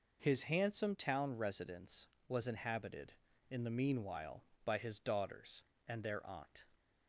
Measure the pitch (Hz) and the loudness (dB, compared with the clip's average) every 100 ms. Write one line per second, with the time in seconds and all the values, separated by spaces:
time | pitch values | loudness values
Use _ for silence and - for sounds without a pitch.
0 | _ _ 147 131 - 165 202 - 208 196 | _ _ 4 4 4 2 4 2 0 2
1 | - 135 143 117 104 - - 90 92 - | 2 2 2 0 0 0 -6 -8 -8 -8
2 | - _ _ 127 117 110 120 113 98 71 | -8 _ _ 0 0 -2 -2 -2 -4 -8
3 | 71 - _ _ _ 131 117 117 139 131 | -10 -16 _ _ _ -2 0 2 4 2
4 | 98 85 76 - - - - 107 117 107 | 0 -4 -6 -8 -14 -6 0 0 0 -4
5 | - 104 95 - - - _ _ - 117 | 0 2 0 -4 -6 -6 _ _ -8 -4
6 | 107 104 - 87 - - - - _ _ | -2 -4 -4 -10 -12 -18 -20 -20 _ _